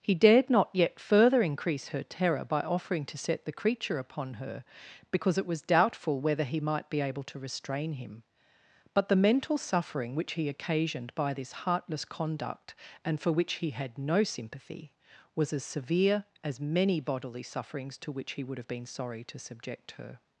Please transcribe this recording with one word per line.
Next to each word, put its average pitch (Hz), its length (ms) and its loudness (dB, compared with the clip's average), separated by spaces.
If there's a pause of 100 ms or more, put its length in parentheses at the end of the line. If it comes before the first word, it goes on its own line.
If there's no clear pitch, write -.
He 196 120 2
dared 220 340 8
not 226 240 4
yet 180 260 2
further 233 440 6
increase 151 460 -2
her 139 120 -2
terror 160 420 0
by 147 180 0
offering 165 440 -2
to - 140 -12
set - 260 -2
the 151 80 -6
creature 208 460 -2
upon 131 360 -8
her, 107 280 -8 (480)
because 180 260 2
it 190 80 -2
was 170 160 -4
doubtful 170 580 2
whether 147 240 0
he 143 160 -2
might 151 300 -2
be 147 120 -2
able 139 220 -4
to - 140 -14
restrain 139 560 -6
him; 117 300 -10 (720)
but 196 140 2
the 196 60 6
mental 240 440 4
suffering 139 560 -2
which 156 160 -2
he 156 180 -2
occasioned 156 640 -2
by 143 220 -2
this 131 160 -8
heartless 175 520 -2
conduct, - 720 -6 (320)
and 156 140 0
for 175 120 0
which 165 300 0
he 165 80 -2
had 123 300 -8
no 160 240 2
sympathy, - 680 -8 (440)
was 156 180 0
as 139 100 -4
severe 185 600 0 (180)
as 131 160 -6
many 170 400 2
bodily 127 440 -4
sufferings 135 560 -8
to - 120 -8
which 135 200 -8
he 139 120 -8
would 127 140 -8
have 123 100 -12
been 123 200 -8
sorry 120 360 -8
to - 140 -14
subject - 540 -12
her. 117 280 -14 (200)